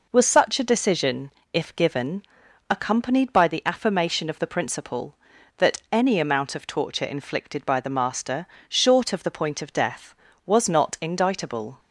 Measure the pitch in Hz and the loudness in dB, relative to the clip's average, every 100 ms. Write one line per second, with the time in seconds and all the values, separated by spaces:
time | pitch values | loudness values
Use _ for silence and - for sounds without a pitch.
0 | _ 247 - 294 - - 247 233 - 170 | _ 4 6 4 4 -2 0 0 2 2
1 | 139 123 139 _ _ 165 156 - 165 127 | 0 -2 -10 _ _ -6 -6 0 0 0
2 | 123 190 _ _ _ _ _ - - 226 | -4 -6 _ _ _ _ _ -6 0 0
3 | 240 262 262 190 165 165 - - 220 190 | 2 0 2 4 4 2 -4 -2 -2 0
4 | 170 - 156 151 165 175 - - - 123 | -2 -2 -6 -6 -4 -4 -4 -8 -6 -8
5 | 143 _ _ - _ _ 180 - _ 220 | -8 _ _ -20 _ _ 0 0 _ 0
6 | 262 196 147 139 139 147 - 156 - - | 2 2 2 0 -2 -8 -6 -4 -4 -4
7 | 131 143 - 143 _ 147 - 131 135 135 | -6 -8 -6 -8 _ -6 -2 -2 0 -2
8 | 123 - - 135 180 - _ - 254 254 | -2 -4 -6 -6 -8 -20 _ 0 4 4
9 | 240 196 175 - 156 147 147 - 113 - | 2 -4 -4 -4 -4 -4 -6 -2 -2 -2
10 | - _ _ _ - 214 220 160 - - | -20 _ _ _ 2 2 4 2 0 -4
11 | 165 175 185 190 165 117 110 131 _ | -6 0 0 -2 -6 -8 -8 -14 _